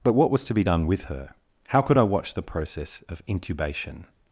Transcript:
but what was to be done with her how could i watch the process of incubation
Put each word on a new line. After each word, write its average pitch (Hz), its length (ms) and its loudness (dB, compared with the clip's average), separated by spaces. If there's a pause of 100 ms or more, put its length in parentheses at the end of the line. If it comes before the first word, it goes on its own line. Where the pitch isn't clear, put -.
but 123 100 4
what 135 180 4
was 135 140 0
to - 80 -6
be 107 100 2
done 85 260 2
with 92 180 0
her 67 300 -12 (340)
how 135 120 4
could 135 180 4
i 120 60 6
watch 98 300 -2
the 95 80 -4
process - 640 -8
of 87 200 -14
incubation 80 800 -6 (260)